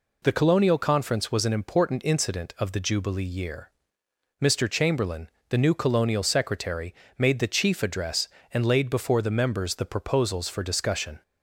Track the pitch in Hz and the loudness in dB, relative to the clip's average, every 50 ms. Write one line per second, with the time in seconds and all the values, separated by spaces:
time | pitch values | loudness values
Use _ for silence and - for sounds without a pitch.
0 | _ _ _ _ - 139 - - 151 160 175 196 202 185 170 147 - - 147 147 | _ _ _ _ -2 0 2 4 4 4 6 6 6 4 2 2 2 2 2 2
1 | 131 - 120 107 - - - 110 101 113 110 107 107 - - 175 175 - 131 127 | 2 0 -2 -2 -2 -2 -2 0 0 0 0 -2 -4 0 2 2 2 2 -2 -4
2 | - 151 156 147 - - 92 90 85 - - - 107 95 - 104 92 - 107 104 | 0 0 0 0 0 -4 -4 -6 -8 -10 -6 -6 -6 -2 -2 -4 -2 0 -2 0
3 | 92 101 95 95 95 90 87 95 92 82 73 87 - _ _ _ _ _ _ _ | 0 -2 -4 -4 -4 -4 -4 -6 -6 -6 -8 -10 -14 _ _ _ _ _ _ _
4 | _ _ _ _ _ _ _ _ 139 143 - - 123 104 - - 151 165 165 127 | _ _ _ _ _ _ _ _ 0 0 2 2 0 -2 0 0 0 0 2 0
5 | 107 90 82 80 82 - _ _ _ _ - 123 131 156 170 - - 135 117 117 | -2 -2 -4 -8 -10 -14 _ _ _ _ 0 2 4 2 2 2 2 2 2 4
6 | 117 113 110 104 95 - - 139 127 - 104 - - 95 85 82 82 90 _ - | 2 2 0 0 0 0 0 0 0 0 -4 -4 -4 -6 -6 -6 -6 -10 _ -16
7 | - - _ - 127 131 139 120 120 110 - - - 202 180 - - 95 87 95 | -20 -20 _ 2 2 2 4 2 0 -2 0 0 2 2 2 0 -2 -4 -2 -4
8 | 85 82 78 - - - _ - _ _ - 120 117 117 123 135 139 123 131 120 | -6 -4 -4 -4 -4 -4 _ -20 _ _ -2 0 2 4 2 2 2 0 -2 -2
9 | - - 127 117 107 110 107 117 123 127 110 101 92 87 - - 95 - - 101 | 0 2 2 2 2 0 0 0 0 0 0 -2 -4 -4 -4 -6 -6 -4 -4 -6
10 | - - - 135 123 101 95 87 85 - - 104 92 92 87 - - 113 95 - | -2 0 0 0 0 0 -2 -6 -6 -6 -6 -6 -4 -2 -4 -2 -2 -2 -2 -2
11 | - - 76 - _ _ _ _ | -4 -8 -10 -16 _ _ _ _